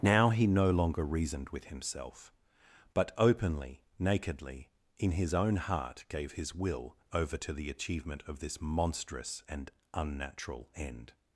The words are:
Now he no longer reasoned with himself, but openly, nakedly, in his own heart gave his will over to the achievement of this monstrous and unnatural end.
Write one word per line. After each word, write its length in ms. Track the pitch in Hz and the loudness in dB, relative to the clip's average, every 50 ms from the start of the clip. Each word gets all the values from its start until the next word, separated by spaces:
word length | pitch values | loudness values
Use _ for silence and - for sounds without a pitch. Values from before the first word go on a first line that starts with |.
| - | 6
Now 280 | 101 104 107 113 117 | 6 8 8 8 6
he 160 | 113 113 117 | 6 6 6
no 240 | 101 95 98 95 95 | 6 6 6 6 6
longer 340 | 90 87 85 82 80 - 80 | 6 4 4 2 2 0 -2
reasoned 440 | 71 80 82 82 71 73 69 69 - | 0 0 0 0 -2 -2 -6 -8 -8
with 160 | - 67 - | -8 -10 -10
himself, 680 | - 73 65 65 - - 71 62 62 - - - - _ _ _ _ _ _ _ - - - - _ _ | -10 -14 -10 -8 -8 -8 -8 -10 -12 -14 -16 -20 -20 _ _ _ _ _ _ _ -20 -20 -20 -20 _ _
but 160 | 95 92 - - - | 2 2 2 2 6
openly, 640 | 110 120 117 - 104 87 78 73 67 64 67 - _ _ _ - | 6 6 6 6 2 0 0 -2 -4 -8 -12 -16 _ _ _ 0
nakedly, 720 | 90 95 101 98 - - 78 65 69 67 65 65 65 _ _ _ _ _ _ | 2 2 2 2 0 -4 -6 -6 -8 -12 -12 -12 -16 _ _ _ _ _ _
in 140 | - - 95 | -2 0 0
his 200 | 82 95 92 80 | 2 2 0 2
own 260 | 85 87 101 110 104 | 2 2 2 2 2
heart 480 | 92 - - 92 78 65 62 65 - - _ | 0 0 -2 -2 -4 -4 -6 -10 -16 -12 _
gave 220 | - 76 73 71 | -6 -6 -6 -6
his 240 | - - 80 - - | -6 -8 -8 -8 -4
will 420 | 82 95 92 78 62 60 62 - _ _ _ - | -2 -2 -2 -2 -2 -6 -12 -16 _ _ _ -2
over 240 | 85 82 76 - | -2 -2 0 -4
to 160 | 76 - - 78 | -6 -6 -6 -6
the 160 | 73 76 71 | -6 -6 -6
achievement 540 | 71 - - - 87 78 71 80 71 69 - | -6 -6 -4 -4 -4 -4 -4 -6 -8 -8 -8
of 140 | - 76 69 | -12 -10 -8
this 200 | 78 73 - - | -8 -10 -8 -6
monstrous 840 | 78 76 78 82 85 82 76 - - - 71 62 60 - - - _ | -4 -2 0 2 2 0 0 -4 -8 -8 -10 -10 -8 -10 -12 -12 _
and 220 | - 76 71 67 - _ _ _ _ - | -10 -10 -10 -10 -12 _ _ _ _ -6
unnatural 760 | 82 78 76 71 69 69 69 - - - - 69 58 58 _ _ | -4 -4 -4 -4 -6 -8 -8 -10 -12 -10 -10 -10 -12 -12 _ _
end. 400 | - 76 67 60 58 57 - _ _ _ _ _ | -10 -10 -8 -10 -12 -16 -18 _ _ _ _ _